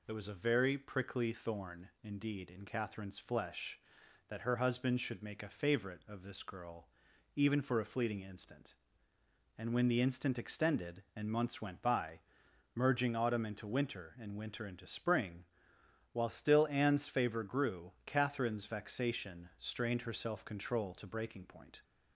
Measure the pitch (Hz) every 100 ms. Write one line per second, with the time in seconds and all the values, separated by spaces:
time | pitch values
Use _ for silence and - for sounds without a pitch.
0 | - 110 101 95 117 120 131 139 - 135
1 | 123 123 117 110 - 104 92 87 92 _
2 | 107 101 110 101 90 90 98 113 107 -
3 | 101 - - 120 87 - - - _ -
4 | - - _ 101 120 117 127 120 131 123
5 | - 98 104 101 101 - 147 143 98 87
6 | - 101 95 98 - 95 87 85 - _
7 | _ _ _ - 143 143 - 120 104 127
8 | 117 101 95 90 - 76 - _ _ _
9 | _ _ _ _ _ - 113 120 123 120
10 | 127 131 143 123 - - 160 135 87 87
11 | - 107 107 110 120 - 104 87 123 117
12 | 80 82 _ _ _ _ _ 117 131 127
13 | 123 117 117 117 110 101 107 123 143 98
14 | 82 127 107 104 107 - 104 92 - -
15 | - 170 92 85 - _ _ _ _ _
16 | _ 120 117 - - 151 147 143 147 143
17 | - 135 123 113 101 127 135 92 90 _
18 | - 147 143 - 120 107 - 107 - -
19 | 123 117 101 87 85 - - - 120 120
20 | 117 110 117 107 - 104 - 120 98 92
21 | 95 113 110 101 90 80 - - _ _
22 | _